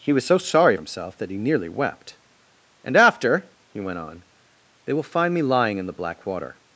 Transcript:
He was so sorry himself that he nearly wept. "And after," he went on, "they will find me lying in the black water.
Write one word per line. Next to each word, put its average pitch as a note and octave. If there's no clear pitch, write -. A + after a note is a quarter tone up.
He D3
was C3+
so F3+
sorry D#3
himself E2
that F#2
he G2
nearly A2
wept. -
"And C3+
after," F#3+
he -
went F#2
on, E2
"they C3
will D#3
find F3
me E3
lying B2
in F#2
the F2+
black E2+
water. E2